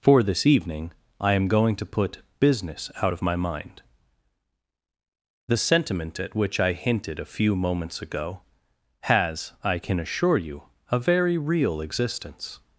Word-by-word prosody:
For 140 -3 +8
this 100 +5 +1
evening 85 - +2 0.3
I 100 0 +3
am 95 -1 +2
going 110 +1 +3
to - - -6
put - - -3 0.2
business 110 - +1
out 95 - +3
of 85 +1 -5
my 85 -1 +1
mind. 85 -4 -5 1.7
The 120 - +3
sentiment 95 - +1
at 95 - -6
which 105 -1 0
I 90 -1 +3
hinted 110 +4 -2
a - - -9
few 105 -2 +2
moments 90 -2 -3
ago, - - -6 0.6
has, 80 -1 +2
I 90 - 0
can 90 +1 -2
assure 170 - +1
you, 75 -5 -10 0.3
a 125 - +3
very 175 +5 +3
real 150 - 0
existence." 115 +11 -5
95 Hz, 150 wpm, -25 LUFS, 85-125 Hz, 1.7 s, For